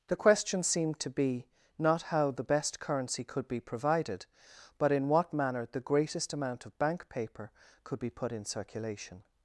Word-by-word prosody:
The 180 - +1
question 210 -2 +5
seemed 160 -3 +2
to 145 - -2
be 130 -2 -1 0.3
not 160 +1 +4
how 150 -4 +2
the 130 0 -6
best 145 +4 +1
currency 130 -5 -2
could 130 +2 -5
be 125 -2 -3
provided, 145 - -1 0.5
but 145 -1 +4
in 140 0 +2
what 165 +2 +4
manner 130 -5 -1
the 135 - -4
greatest 150 +6 +1
amount 130 -5 -4
of - - -19
bank 160 +4 0
paper 110 -2 -8 0.3
could - - -6
be 120 -1 -4
put 120 -1 -5
in 105 -3 -7
circulation. 105 -2 -7
140 Hz, 180 wpm, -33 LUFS, 120-155 Hz, 0.5 s, question